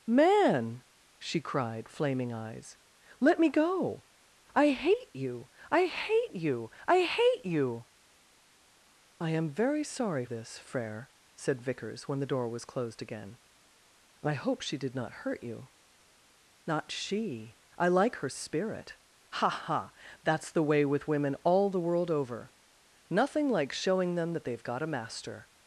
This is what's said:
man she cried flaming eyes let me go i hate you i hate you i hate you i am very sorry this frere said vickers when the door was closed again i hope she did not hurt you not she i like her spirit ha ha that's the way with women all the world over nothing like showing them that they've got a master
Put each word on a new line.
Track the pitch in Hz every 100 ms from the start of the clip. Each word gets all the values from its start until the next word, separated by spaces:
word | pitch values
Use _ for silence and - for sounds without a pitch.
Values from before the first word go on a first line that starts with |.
| -
man | 240 330 415 339 147 113 117 _ _ _ _
she | - 165
cried | - 151 117 113 113
flaming | - 147 131 123
eyes | 113 110 123 143 - _ _ - -
let | 277 339
me | 320
go | 302 320 381 156 - - _ _ _ _
i | 240 294
hate | 254 277 466 508
you | 131 131 123 117 - -
i | 302 359
hate | - - 440 494
you | 190 160 120 113 - -
i | 359
hate | 339 - 480 494 185
you | 160 131 117 - _ _ _ _ _ _ _ _ _ _ _ _ _
i | 165
am | 160 165
very | 147 240 302
sorry | 294 - 226 147
this | 123 117 120 -
frere | - 135 110 107 127 _ _ -
said | - 127
vickers | 120 123 110 117 -
when | 139
the | 135
door | 139 120
was | 117
closed | - 135 120 -
again | 117 110 101 120 _ _ _ _ _ _ _ _
i | 147
hope | 139 240 254
she | - 143
did | 135 127
not | 117 - 269
hurt | -
you | 120 110 131 _ _ _ _ _ _ _ _ _ -
not | 156 -
she | - - 202 220 117 113 - _ -
i | 175
like | 180 214 -
her | 135
spirit | - - 151 214 123 - - _ _ _
ha | - 196
ha | - - 143 98 - - -
that's | - 156 -
the | 175
way | 151 147 143
with | 143 -
women | 147 143 139
all | 175 185 202
the | 185 170
world | 175 175
over | 151 127 113 - _ _ _ _ _ _
nothing | 175 277 311 294
like | 202 139
showing | - 196 185 180
them | 175 170
that | 165 131
they've | 117
got | - 120
a | 160
master | 139 113 - - 107 - _